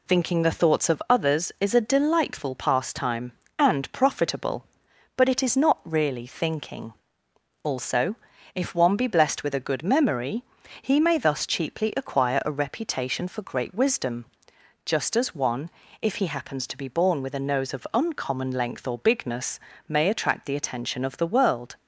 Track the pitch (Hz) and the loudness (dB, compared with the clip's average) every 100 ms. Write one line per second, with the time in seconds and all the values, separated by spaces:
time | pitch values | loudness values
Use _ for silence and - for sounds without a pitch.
0 | - 180 170 170 165 - 165 147 - 156 | 2 0 2 0 0 2 2 4 2 0
1 | - 247 147 151 - - 202 240 220 277 | 2 2 4 0 -2 -4 2 2 4 2
2 | 294 330 294 - 139 131 - 131 - - | 4 2 0 -4 -6 -2 2 2 0 -4
3 | 131 117 123 _ _ - 285 143 135 - | -2 -2 -6 _ _ 2 2 2 -2 2
4 | 269 - 165 127 - - _ _ _ _ | 0 2 -2 -2 -4 -4 _ _ _ _
5 | _ - 254 254 254 262 311 - 165 160 | _ 2 2 2 0 2 2 2 0 0
6 | 151 123 123 - 165 160 - 120 113 - | 0 -2 -10 -4 -2 -2 -8 -12 -12 -16
7 | _ _ _ _ _ _ 156 131 - 127 | _ _ _ _ _ _ -4 -4 0 0
8 | 147 233 _ _ - - 175 170 175 202 | 0 -4 _ _ -12 -8 -4 2 2 4
9 | 247 170 151 - 143 139 127 131 160 285 | 2 4 4 2 -4 -4 -2 -4 2 2
10 | 254 127 127 220 _ _ - - - 285 | 4 0 -2 -6 _ _ -20 -12 0 2
11 | 320 320 160 147 - - 160 - 220 - | 4 4 2 0 -4 -4 -4 -2 -2 -2
12 | - 139 123 131 - 143 143 - 220 - | -2 0 2 2 0 -2 -4 -4 -6 -4
13 | 127 - 180 - 190 131 127 190 269 - | -4 -4 -4 -6 -4 -4 -4 0 0 0
14 | 127 120 120 _ _ _ _ _ - 156 | -4 -4 -10 _ _ _ _ _ -2 -2
15 | - 226 254 151 131 120 160 _ - - | 0 0 -2 0 0 0 -6 _ -20 -4
16 | 208 - 175 143 - 135 - - 135 - | -4 0 -2 -2 -6 -8 -6 -8 -4 2
17 | 185 156 131 135 139 139 135 131 - 226 | 2 2 -2 -2 0 0 0 -6 -2 0
18 | 339 294 - 131 131 127 120 113 - 120 | 0 -2 -4 -2 -2 -2 -2 -4 -6 0
19 | - 233 - 120 - - - - - 151 | 0 0 -2 -4 -6 -10 -16 -20 -2 0
20 | 165 226 - - - 143 - 120 120 127 | 2 0 -2 -2 -2 -4 -4 -6 -6 -4
21 | 131 - 170 226 240 120 120 - | -4 -2 0 2 2 0 -8 -16